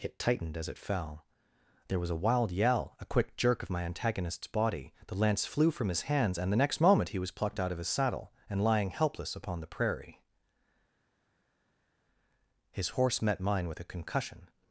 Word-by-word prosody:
It -, -, -7 dB
tightened 85 Hz, -10 st, -1 dB
as 80 Hz, -, -4 dB
it -, -, -8 dB
fell. 80 Hz, -6 st, -5 dB, 0.6 s
There 95 Hz, -, -1 dB
was 85 Hz, 0 st, -3 dB
a 80 Hz, -1 st, -3 dB
wild 115 Hz, 0 st, +3 dB
yell, 115 Hz, +7 st, +2 dB
a -, -, -10 dB
quick -, -, 0 dB
jerk 120 Hz, -1 st, +3 dB
of -, -, -8 dB
my 90 Hz, -1 st, -2 dB
antagonist's 90 Hz, -1 st, -3 dB
body, 110 Hz, -11 st, -1 dB
the 90 Hz, -, -7 dB
lance 105 Hz, -1 st, +3 dB
flew 155 Hz, +3 st, +3 dB
from 120 Hz, -9 st, -2 dB
his 90 Hz, -, +1 dB
hands, 130 Hz, -11 st, +1 dB
and 90 Hz, +3 st, -1 dB
the 115 Hz, +6 st, +5 dB
next 140 Hz, -, +2 dB
moment 190 Hz, +4 st, +6 dB
he 95 Hz, -, -3 dB
was 90 Hz, 0 st, -3 dB
plucked 105 Hz, 0 st, -3 dB
out 90 Hz, -1 st, 0 dB
of 90 Hz, -, -4 dB
his 85 Hz, 0 st, -3 dB
saddle, 135 Hz, -2 st, 0 dB, 0.2 s
and 100 Hz, -1 st, -1 dB
lying 105 Hz, -3 st, +3 dB
helpless 155 Hz, +5 st, -1 dB
upon 90 Hz, -3 st, -6 dB
the 80 Hz, -, -9 dB
prairie. -, -, -3 dB, 2.5 s
His 90 Hz, -, -1 dB
horse 130 Hz, -2 st, +2 dB
met 105 Hz, -3 st, +1 dB
mine 95 Hz, -2 st, 0 dB
with 80 Hz, -, -8 dB
a -, -, -8 dB
concussion 85 Hz, -2 st, -6 dB
100 Hz, 190 wpm, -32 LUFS, 90-115 Hz, 2.5 s, moment